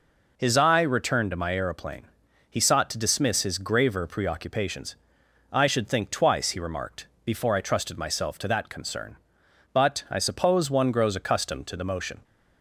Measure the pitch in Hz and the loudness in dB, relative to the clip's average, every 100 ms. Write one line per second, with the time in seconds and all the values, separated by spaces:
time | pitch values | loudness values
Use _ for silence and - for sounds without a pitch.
0 | _ _ _ _ 127 123 156 165 165 123 | _ _ _ _ 2 4 6 4 4 0
1 | - 127 104 87 87 92 92 82 - 67 | 2 0 0 -2 -2 0 -2 -4 -8 -10
2 | - _ _ _ _ 117 - 139 - 117 | -16 _ _ _ _ 0 2 2 2 -2
3 | 110 - 135 - 101 92 95 113 135 95 | -2 2 2 0 -2 -4 0 2 4 0
4 | 85 - 92 80 87 113 98 69 - - | -4 -2 -2 -4 -6 -4 -4 -4 -10 -14
5 | _ _ _ _ _ 127 143 131 104 123 | _ _ _ _ _ 0 2 0 0 -2
6 | 98 - 160 85 - 92 85 80 58 - | -2 2 2 4 -2 -4 -6 -6 -8 -12
7 | - _ - 110 123 101 - 107 - 87 | -20 _ -4 0 2 0 2 -2 -2 -6
8 | 78 - 80 - 98 107 - 76 - - | -4 -2 -4 -4 -2 -2 -4 -12 -10 -10
9 | 55 - _ _ _ _ _ 131 143 - | -10 -16 _ _ _ _ _ 2 2 0
10 | - 98 98 - 180 185 147 135 131 117 | -6 -4 -4 2 2 2 2 2 2 2
11 | 110 95 - 110 - - - 87 92 92 | 2 0 0 -2 -2 -8 -8 -8 -4 -4
12 | - - _ _ _ _ | -6 -12 _ _ _ _